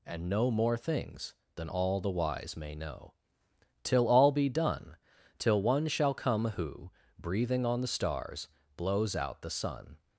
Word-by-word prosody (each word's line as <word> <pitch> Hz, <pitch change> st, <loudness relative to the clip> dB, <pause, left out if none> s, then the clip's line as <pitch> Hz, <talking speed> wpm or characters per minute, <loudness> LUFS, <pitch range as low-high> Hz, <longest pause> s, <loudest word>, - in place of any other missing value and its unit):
And 85 Hz, +1 st, -6 dB
know 110 Hz, +6 st, +2 dB
more 115 Hz, 0 st, +2 dB
things 150 Hz, +6 st, -5 dB, 0.2 s
than 80 Hz, -1 st, -7 dB
all 95 Hz, +2 st, 0 dB
the 100 Hz, -, -2 dB
wise 80 Hz, -5 st, -3 dB
may 75 Hz, -2 st, -9 dB
know 80 Hz, 0 st, -10 dB, 0.7 s
Till 120 Hz, -2 st, +4 dB
all 130 Hz, +4 st, +8 dB
be 140 Hz, 0 st, +2 dB
done; 155 Hz, +3 st, -2 dB, 0.4 s
Till 105 Hz, -3 st, +3 dB
One 140 Hz, +8 st, +2 dB
shall 140 Hz, -2 st, +2 dB
come 115 Hz, -4 st, 0 dB
who, 85 Hz, -, -7 dB, 0.3 s
breathing 120 Hz, +7 st, -1 dB
on 120 Hz, +1 st, +1 dB
the 125 Hz, -, -2 dB
stars, -, -, -3 dB, 0.3 s
Blows 100 Hz, +4 st, 0 dB
out -, -, -4 dB
the -, -, -8 dB
sun. -, -, -6 dB
110 Hz, 160 wpm, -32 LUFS, 90-125 Hz, 0.7 s, all